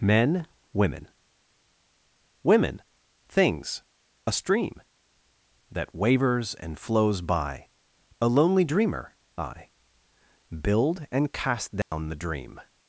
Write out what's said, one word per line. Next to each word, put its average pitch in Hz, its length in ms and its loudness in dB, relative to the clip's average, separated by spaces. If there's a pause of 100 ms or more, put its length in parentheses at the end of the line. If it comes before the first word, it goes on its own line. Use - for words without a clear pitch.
Men, 123 440 2 (260)
women 78 360 0 (1300)
women, 156 380 2 (480)
things, 107 540 0 (420)
a 113 60 0
stream - 500 -2 (920)
That 87 220 -6
wavers 123 640 0
and 80 240 -10
flows 107 420 2
by, 78 460 -2 (560)
A 120 60 2
lonely 170 360 4
dreamer, 147 520 -2 (200)
I - 320 -10 (960)
Build 135 500 2
and 143 220 0
cast 120 420 -4
down 80 320 -4
the 80 80 -6
dream. 69 460 -8 (260)